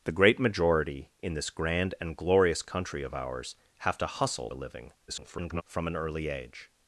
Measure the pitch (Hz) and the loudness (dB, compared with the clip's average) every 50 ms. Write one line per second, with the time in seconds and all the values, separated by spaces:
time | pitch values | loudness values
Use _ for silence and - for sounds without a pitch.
0 | _ - 80 87 95 107 123 - 131 120 101 - 85 85 82 78 73 82 71 67 | _ -4 4 8 8 8 8 6 2 0 2 4 4 6 6 4 2 0 -6 -10
1 | 67 _ _ _ - 92 80 73 - - _ - 80 82 85 87 92 95 - - | -12 _ _ _ -6 -4 -4 -4 -6 -6 _ -4 -2 0 0 0 0 -2 -2 -6
2 | 87 82 78 - 80 87 92 98 95 87 78 - - - - 92 90 - - 73 | -8 -8 -8 -4 2 6 6 8 8 6 4 0 -4 -4 -4 -4 -4 -4 -6 -6
3 | 67 65 67 67 65 64 64 64 62 - - _ _ _ _ _ - 92 87 - | -6 -6 -6 -6 -6 -6 -6 -8 -8 -10 -14 _ _ _ _ _ -2 -2 0 0
4 | - - - - 139 127 - - 62 55 - 67 67 64 - 58 60 - _ _ | -4 -4 0 -2 -2 -2 -2 -6 -6 -8 -8 -8 -10 -10 -10 -12 -14 -16 _ _
5 | _ - - - - - - - 90 82 - 85 - _ - 90 85 85 85 80 | _ -12 -12 -12 -12 -10 -8 -8 -6 -4 -4 -6 -6 _ -6 -4 -2 -2 -2 -2
6 | 80 80 78 80 78 76 71 67 62 - - - - _ _ _ _ | -4 -4 -4 -4 -4 -4 -4 -6 -8 -12 -16 -18 -20 _ _ _ _